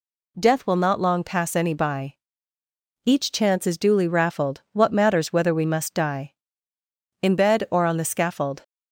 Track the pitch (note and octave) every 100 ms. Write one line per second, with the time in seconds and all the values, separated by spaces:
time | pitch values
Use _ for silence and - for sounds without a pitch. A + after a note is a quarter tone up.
0 | _ _ _ F3+ A3 C4 - F3+ F3+ G3+
1 | F3+ F3 F3 F#3 E3+ F3 E3+ D3+ D3+ C#3
2 | C#3 _ _ _ _ _ _ _ _ _
3 | - C4+ - - G#3 F#3 F#3+ E3 G3+ G#3
4 | F3 E3+ E3+ - C#3 C3+ _ G#3 A3+ G3+
5 | G#3+ F3+ D#3 E3+ E3+ D#3+ D#3+ D#3 - -
6 | D#3 C#3 C#3+ _ _ _ _ _ _ _
7 | _ _ F#3+ F#3 G3+ A3 - F3+ E3+ E3
8 | D#3+ - E3+ - C#3+ C#3 _ _ _